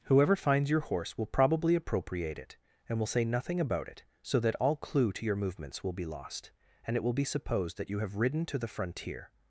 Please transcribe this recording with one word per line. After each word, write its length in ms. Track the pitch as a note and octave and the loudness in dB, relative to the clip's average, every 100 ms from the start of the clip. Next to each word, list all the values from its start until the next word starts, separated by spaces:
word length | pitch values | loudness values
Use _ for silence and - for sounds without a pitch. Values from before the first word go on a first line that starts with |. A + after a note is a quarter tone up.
Whoever 320 | - C3+ D3 | 6 6 6
finds 340 | G3 - C#3 C#3+ | 4 4 2 2
your 120 | D#3 | 0
horse 360 | - F2 - - | 0 -4 -2 -6
will 80 | |
probably 500 | G#2+ - C3+ D#3+ E3 | -2 4 4 4 2
appropriate 640 | E3+ - G2+ - F2+ D#2+ D2 | 2 2 -2 -2 -4 -4 -6
it 200 | C2 - _ _ - | -12 -18 _ _ -4
and 120 | A2+ | -2
will 60 | |
say 180 | G#2+ B2 | 0 0
nothing 360 | A#2 A#2+ - F3 | 0 0 -2 -2
about 280 | C#3 F2 C2+ | 0 -2 -4
it, 160 | - _ _ | -14 _ _
so 180 | - B2+ | 0 2
that 160 | A2+ | 2
all 200 | - C3 | 2 0
clue 360 | D#3 - C#3+ A#2 | 0 0 2 2
to 120 | - | 0
your 100 | A2 | -2
movements 480 | G2+ G2 F2+ C#2+ - | 0 -2 -4 -10 -6
will 100 | F#2+ | -4
be 120 | F2+ | -4
lost, 460 | E2+ D2 C2 - - _ _ _ | -6 -6 -8 -12 -14 _ _ _
and 120 | - A#2+ | -2 0
it 60 | |
will 100 | G#2+ | 2
be 100 | B2 | 0
supposed 540 | C#3 D3 - A2+ F2 - | 0 -2 -2 -2 -2 -4
that 120 | F#2+ | -4
you 100 | G2+ | -2
have 180 | G#2 G2 | -2 0
ridden 280 | B2 D3+ E3 | 0 0 -2
to 100 | C3 | -2
the 100 | A#2 | -4
frontier." 640 | - F2+ - - C2+ - _ _ | -4 -4 -4 -8 -8 -12 _ _